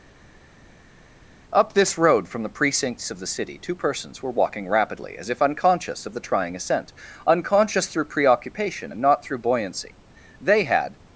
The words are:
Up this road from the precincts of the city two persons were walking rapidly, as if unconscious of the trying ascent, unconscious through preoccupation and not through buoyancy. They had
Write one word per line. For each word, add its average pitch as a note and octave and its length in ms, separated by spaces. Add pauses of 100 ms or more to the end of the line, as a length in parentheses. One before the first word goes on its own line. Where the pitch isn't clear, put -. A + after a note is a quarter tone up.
(1500)
Up - 220
this G3 220
road C#3+ 300
from A2+ 160
the G#2+ 60
precincts C3+ 600
of F#2 120
the F#2 60
city E2 300
two F3+ 200
persons - 440
were C3 120
walking G2+ 340
rapidly, G2+ 500
as F2+ 120
if B2 120
unconscious D3+ 640
of G2+ 80
the A#2+ 80
trying F2+ 360
ascent, - 360 (340)
unconscious G3 600
through D#3 220
preoccupation C3+ 880
and G#2 100
not C#3 220
through B2+ 160
buoyancy. A#2 580 (420)
They F#3 260
had D#2 320 (180)